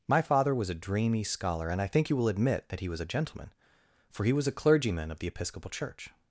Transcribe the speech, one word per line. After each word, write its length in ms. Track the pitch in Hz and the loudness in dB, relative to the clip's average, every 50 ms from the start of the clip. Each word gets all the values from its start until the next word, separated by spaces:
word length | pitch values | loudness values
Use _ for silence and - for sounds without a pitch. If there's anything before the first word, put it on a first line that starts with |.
| _ | _
My 140 | - 135 160 | 2 2 2
father 320 | 156 - 147 135 135 143 139 | 4 4 2 4 4 4 2
was 160 | 123 104 92 | 0 0 -2
a 60 | 87 | -4
dreamy 480 | 82 - 92 98 104 113 113 113 110 104 | -6 -4 -2 0 2 2 2 2 0 -2
scholar, 460 | - - - - 92 85 82 80 82 | -4 -6 -4 -2 -2 -2 -2 -2 -2
and 120 | 87 - | 0 0
I 60 | 98 | -2
think 220 | 98 - 151 156 - | 2 2 0 2 2
you 60 | 151 | 0
will 120 | 131 117 | 2 2
admit 420 | 110 95 98 117 135 110 - - _ | 2 2 2 2 2 2 0 -4 _
that 100 | - 90 | -8 -6
he 100 | 95 87 | -4 -4
was 120 | 85 80 | -4 -4
a 40 | 82 | -6
gentleman, 480 | 80 - 135 156 - - - - - - _ _ _ _ _ _ _ _ _ _ _ | -4 -4 -4 -4 -4 -8 -14 -14 -14 -18 _ _ _ _ _ _ _ _ _ _ _
for 140 | - - 101 | -6 -2 0
he 100 | 113 135 | 2 2
was 140 | 143 139 | 2 0
a 40 | 139 | -2
clergyman 600 | - - - 151 156 151 123 113 90 82 78 78 | -4 2 4 4 6 6 4 0 -2 -2 -4 -6
of 80 | 78 - | -6 -6
the 80 | 87 | -6
Episcopal 440 | 87 - - 87 - - 90 - - | -6 -4 -4 -8 -6 -6 -10 -10 -10
Church. 400 | - - 147 - - - - - _ _ _ _ | -8 -8 -8 -8 -10 -14 -18 -20 _ _ _ _